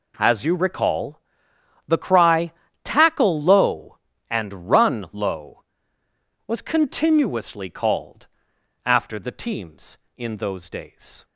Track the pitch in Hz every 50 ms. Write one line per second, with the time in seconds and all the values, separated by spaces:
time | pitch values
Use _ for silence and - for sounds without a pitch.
0 | _ _ _ - 107 117 120 98 113 156 180 165 180 180 - - 113 92 78 82
1 | 101 135 151 _ _ _ _ _ _ _ _ _ _ _ _ _ _ - 151 156
2 | - - 185 180 170 170 165 160 170 165 _ _ _ _ _ _ _ - - 294
3 | 320 330 - - - 196 165 151 147 165 196 202 156 107 85 87 95 - - _
4 | _ _ _ _ _ _ 117 113 107 101 98 90 87 92 127 196 240 208 139 110
5 | 92 80 - 104 104 98 85 78 76 71 - _ _ _ _ _ _ _ _ _
6 | _ _ _ _ _ _ _ _ _ - 226 - - - - 320 311 - - -
7 | 311 330 311 302 285 175 120 117 - - - 107 95 90 _ - - 110 101 80
8 | 76 78 - _ - _ _ _ _ _ _ _ _ _ _ _ _ 123 123 120
9 | - - 110 104 90 123 - - - 233 214 120 92 80 78 78 - - - _
10 | _ _ _ - 123 113 110 95 110 101 95 92 87 - - 90 80 - _ _
11 | - - - - _ _ _